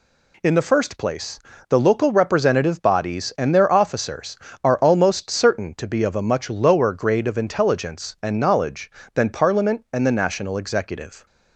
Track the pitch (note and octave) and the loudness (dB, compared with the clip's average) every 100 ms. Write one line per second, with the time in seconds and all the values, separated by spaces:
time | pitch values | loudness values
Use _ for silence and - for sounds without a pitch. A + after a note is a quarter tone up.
0 | _ _ _ _ E3 E3 E3 G3 - - | _ _ _ _ 0 0 2 0 0 -6
1 | G2 D#2+ - - - - _ B2+ D3 A3 | -6 -6 -12 -16 -20 -20 _ 2 4 2
2 | D4+ G3 F3+ E3+ C3+ B2+ D3+ E3+ G#2+ F#2 | 2 2 2 2 2 2 0 0 0 0
3 | F2 F2 - - B2+ F3+ G3 F#3+ G3+ A2 | -2 -8 -8 -4 0 2 4 2 2 -4
4 | - D2 - - - - C3 B2+ C#3+ F3+ | -8 -10 -14 -20 -20 -2 0 4 4 6
5 | F#3 - - - A#3+ - F2+ - G#2+ A2+ | 4 2 -8 2 2 2 -8 -10 -6 -2
6 | G#2+ G2+ G#2 B2+ - G#2 C3 F3+ A#2 F2+ | -2 -2 -2 -2 -4 0 2 4 2 0
7 | A2+ A2 A#2 A2+ A2 - G#3+ A2 E2+ D#2 | -2 0 -2 -4 -4 -2 0 0 -6 -12
8 | - - G#2+ G#2+ D3+ D#3+ D#2 C#2 - - | -16 -8 -4 -2 0 0 -2 -8 -18 -20
9 | - - A2+ - E3 G3+ G3+ A3+ _ B2 | -6 -2 -2 0 0 2 -2 -4 _ -2
10 | B2+ A2+ F#2 - F#2+ G2 G2+ G#2+ F#2 D2+ | 0 0 -2 -4 -6 -8 -4 -6 -6 -12
11 | D#2 - _ _ _ | -12 -18 _ _ _